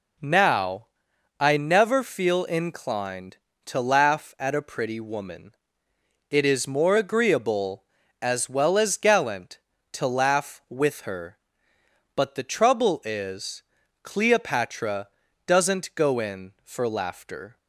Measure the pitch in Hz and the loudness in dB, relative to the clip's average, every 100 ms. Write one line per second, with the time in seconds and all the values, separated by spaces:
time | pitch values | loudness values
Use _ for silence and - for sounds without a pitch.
0 | _ _ 139 175 190 113 92 95 _ _ | _ _ 0 2 4 2 -2 -8 _ _
1 | _ _ _ _ 143 147 147 180 220 269 | _ _ _ _ 2 2 4 4 4 2
2 | 240 - 180 180 180 165 170 - - 107 | -2 -2 0 0 0 -4 -4 -8 -6 -4
3 | 98 95 92 - _ _ - 139 123 135 | -4 -10 -14 -20 _ _ -6 -4 2 4
4 | 143 151 - _ 135 147 143 - 110 113 | 4 2 -6 _ -4 -4 -6 -6 -6 -6
5 | 110 107 95 85 98 _ _ _ _ _ | -8 -8 -8 -14 -18 _ _ _ _ _
6 | _ _ _ 143 139 135 139 135 170 208 | _ _ _ 2 2 0 -2 0 2 2
7 | 185 220 233 139 110 104 98 98 _ _ | 2 0 2 2 2 -2 -2 -6 _ _
8 | _ _ 123 123 117 131 151 196 214 - | _ _ -4 -2 -2 0 2 2 0 0
9 | 208 202 127 95 90 - _ _ _ - | 4 4 2 -6 -12 -20 _ _ _ -6
10 | 139 127 135 143 - - _ 123 147 - | -2 2 2 2 -2 -20 _ 0 0 0
11 | - 92 85 _ _ _ _ _ _ _ | -10 -10 -12 _ _ _ _ _ _ _
12 | _ - 135 - 123 - 226 233 233 151 | _ -4 -4 -4 -8 2 4 4 2 0
13 | 110 107 98 95 - - _ _ _ _ | -4 -6 -6 -8 -12 -14 _ _ _ _
14 | - 202 226 233 - 131 117 - 110 101 | -10 -2 2 2 2 -2 -2 -6 -6 -6
15 | 101 _ _ _ - 180 185 190 - - | -8 _ _ _ 2 2 4 -2 -6 0
16 | 147 123 107 98 92 _ - - 120 107 | 0 2 -4 -8 -14 _ -14 -4 -4 -2
17 | 90 - - 73 98 _ | -6 -8 -14 -14 -14 _